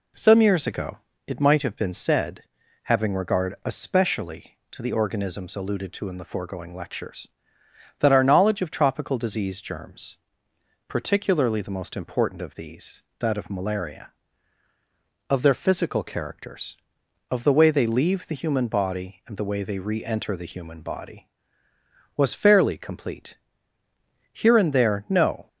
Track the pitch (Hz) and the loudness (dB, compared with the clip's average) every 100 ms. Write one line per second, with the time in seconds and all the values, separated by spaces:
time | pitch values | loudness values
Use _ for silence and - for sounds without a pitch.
0 | _ - - 226 220 175 - 98 67 - | _ 2 6 8 6 4 0 -4 -6 -8
1 | _ _ - 123 143 147 120 - 95 92 | _ _ -10 2 4 4 0 -2 -2 0
2 | - 143 80 90 _ _ _ _ - 113 | 0 0 -2 -10 _ _ _ _ 0 0
3 | 107 95 92 95 92 - - - - 185 | 2 -2 0 0 0 -4 0 0 2 2
4 | 185 - 85 82 - _ _ - 120 113 | 2 -2 -6 -10 -16 _ _ -8 -4 0
5 | 107 104 98 98 92 104 98 101 95 - | -2 -2 -4 -4 -6 -6 -4 -4 -6 -8
6 | 98 90 92 - 90 92 87 87 87 - | -8 -8 -8 -8 -6 -10 -10 -10 -10 -10
7 | - - - _ _ _ _ _ - _ | -12 -12 -16 _ _ _ _ _ -20 _
8 | 143 131 131 151 208 208 170 - 143 - | 4 6 6 6 4 0 -6 0 0 0
9 | 139 127 113 107 98 92 - 80 80 - | -4 -2 -2 -2 -2 -4 -8 -10 -10 -12
10 | - - _ _ _ _ _ _ _ 127 | -12 -12 _ _ _ _ _ _ _ -2
11 | - 202 - 165 123 110 101 95 90 - | 2 0 2 2 2 0 -4 -6 -6 -8
12 | 85 - 113 90 82 - 80 85 - - | -6 -2 -2 -2 -10 -10 -14 -10 -10 -10
13 | _ _ 113 104 - 95 98 104 82 71 | _ _ -2 -2 -4 -6 -4 -4 -6 -12
14 | - _ _ _ _ _ _ _ _ _ | -20 _ _ _ _ _ _ _ _ _
15 | _ _ _ 135 139 131 - 185 - 110 | _ _ _ 2 2 2 2 2 0 -2
16 | - - 76 - - - - - _ _ | -2 -6 -6 -10 -16 -12 -12 -12 _ _
17 | _ _ _ 123 143 135 160 147 113 117 | _ _ _ 0 2 6 4 4 0 2
18 | 165 190 - 151 160 139 120 107 95 92 | 0 -2 -6 -6 -2 -2 0 0 -2 -4
19 | 92 - - 101 101 101 101 98 95 110 | -8 -14 -12 -6 -4 -4 -4 -6 -4 -6
20 | - 110 - 90 87 92 82 82 80 76 | -4 -4 -4 -6 -8 -10 -12 -10 -8 -8
21 | 87 - _ _ _ _ _ _ _ _ | -10 -18 _ _ _ _ _ _ _ _
22 | _ - 139 - 208 202 127 80 - 87 | _ 0 0 4 6 6 4 -2 -8 -8
23 | - 78 - - _ _ _ _ _ _ | -8 -10 -14 -20 _ _ _ _ _ _
24 | _ _ _ - 220 233 175 135 113 101 | _ _ _ 0 4 4 4 4 4 2
25 | 107 190 127 - - _ | 0 2 2 0 -14 _